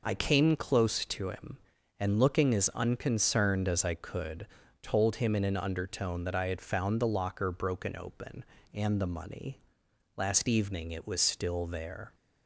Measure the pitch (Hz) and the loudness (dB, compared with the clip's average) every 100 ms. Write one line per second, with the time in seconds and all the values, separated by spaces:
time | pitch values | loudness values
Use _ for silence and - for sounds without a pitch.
0 | 110 101 - 143 160 156 - 123 113 - | -4 -2 4 6 6 2 4 4 4 0
1 | - - 95 101 - 123 _ _ _ _ | -6 -6 -6 -8 -12 -14 _ _ _ _
2 | 101 104 135 147 139 107 - - 120 120 | 0 4 4 6 4 4 0 0 0 0
3 | 135 110 - 113 101 95 92 87 87 85 | 0 2 2 4 4 4 2 0 0 -2
4 | - 90 80 80 - - - _ - 110 | -4 -6 -6 -8 -12 -18 -20 _ 0 2
5 | 113 110 113 107 98 98 95 92 92 - | 2 2 0 2 0 0 -2 -4 -4 -4
6 | 92 87 87 92 92 92 - 95 95 113 | -4 -2 -2 -2 -2 -4 -2 -2 0 0
7 | 117 101 92 - 95 90 92 92 95 90 | 2 0 -2 -2 -4 -2 -4 -4 -6 -6
8 | 87 - - - - - - - 107 101 | -10 -12 -12 -12 -16 -20 -12 -4 0 0
9 | 90 85 82 - - - _ _ _ _ | 0 -4 -8 -10 -10 -12 _ _ _ _
10 | _ - 98 101 - 113 101 87 82 82 | _ -4 0 0 2 2 0 -4 -6 -8
11 | - 90 - - 90 87 85 85 80 - | -6 0 0 0 -2 -2 -4 -4 -6 -10
12 | 107 _ _ _ | -14 _ _ _